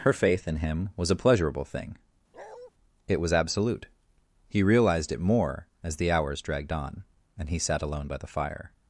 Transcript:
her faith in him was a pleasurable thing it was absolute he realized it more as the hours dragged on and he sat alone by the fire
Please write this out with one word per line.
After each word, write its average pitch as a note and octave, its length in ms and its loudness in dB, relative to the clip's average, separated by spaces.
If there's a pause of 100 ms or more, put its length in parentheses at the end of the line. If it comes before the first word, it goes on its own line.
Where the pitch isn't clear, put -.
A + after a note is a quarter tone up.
her C3+ 120 4
faith F#2 340 2
in D#2+ 100 -2
him D#2+ 400 -2
was F2 140 0
a F#2 40 6
pleasurable E2 480 2
thing - 320 -10 (1120)
it F#2 140 2
was E2+ 120 2
absolute F#2 540 0 (600)
he G2+ 160 2
realized G2 480 4
it - 80 -4
more F2+ 480 0 (120)
as D#2+ 140 -6
the E2+ 160 0
hours D2 300 0
dragged D2 320 -6
on C#2+ 320 -6 (340)
and D2+ 100 -6
he E2+ 100 -2
sat D#2 240 -2
alone D2 260 -4
by D2+ 80 -6
the - 100 -10
fire - 460 -6 (160)